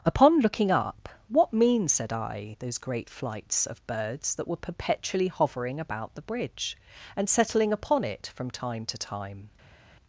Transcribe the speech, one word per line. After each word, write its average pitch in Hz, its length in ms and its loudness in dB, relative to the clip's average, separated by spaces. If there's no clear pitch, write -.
Upon 302 360 8
looking 208 320 2
up, 107 380 -2
What 294 240 4
mean, 226 340 4
said 117 240 0
I, 107 460 -6
those 123 220 -6
great 123 280 -4
Flights - 600 -6
of - 180 -12
Birds 110 480 -6
that - 140 -6
were 170 80 -2
perpetually - 720 -2
hovering 135 520 -2
about 110 360 -8
the 147 80 -12
Bridge, - 520 -6
and 202 140 -2
settling 220 420 2
upon 233 320 2
it - 300 -6
from 127 160 -6
time 117 380 -6
to - 100 -8
time? 101 540 -8